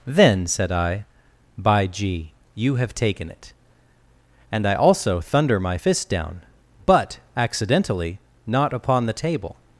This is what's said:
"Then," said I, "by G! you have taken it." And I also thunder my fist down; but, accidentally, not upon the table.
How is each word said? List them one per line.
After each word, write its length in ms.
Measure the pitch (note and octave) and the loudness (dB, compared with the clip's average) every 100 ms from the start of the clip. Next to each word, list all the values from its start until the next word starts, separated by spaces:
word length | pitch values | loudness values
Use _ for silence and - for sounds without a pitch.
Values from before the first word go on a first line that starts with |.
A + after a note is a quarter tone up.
"Then," 420 | - D#3+ F3 F#2+ F2 | 0 6 6 6 -2
said 240 | - F2+ | -4 -2
I, 340 | F2 F2 G2 - _ _ _ _ - | 0 0 -4 -10 _ _ _ _ -2
"by 280 | G#2 G#2 G2 | 2 2 2
G! 440 | F2+ G2+ F2 D#2 _ _ | -2 -4 -4 -8 _ _
you 200 | - B2 | -4 -2
have 200 | B2+ B2 | 0 -4
taken 340 | - A2 F#2+ E2 | -2 -2 -2 -10
it." 240 | - - _ _ _ _ _ _ _ _ _ _ | -14 -20 _ _ _ _ _ _ _ _ _ _
And 140 | A2 | -4
I 80 | G2+ | -2
also 480 | G2+ D#3 F#3+ - F2+ | 2 4 2 0 -2
thunder 380 | - C#3+ D3+ G#2 | 0 0 2 0
my 180 | F#2 | 0
fist 340 | F2+ F#3 F3+ - | -2 -2 -2 -4
down; 340 | F2+ D#2+ F2 - _ _ _ - | -4 -6 -12 -20 _ _ _ 4
but, 320 | F3 G2+ - _ - | 4 2 -12 _ -4
accidentally, 800 | A#2+ - G#2 D#3 G3 F#2+ E2 G2 _ _ | -2 -2 0 0 0 -4 -4 -8 _ _
not 280 | - B2 D3 | -4 -2 0
upon 320 | B2 - B2+ | -2 0 0
the 80 | A2+ | 0
table. 440 | - D#3+ D3+ F2+ - _ | -4 -4 -4 -8 -14 _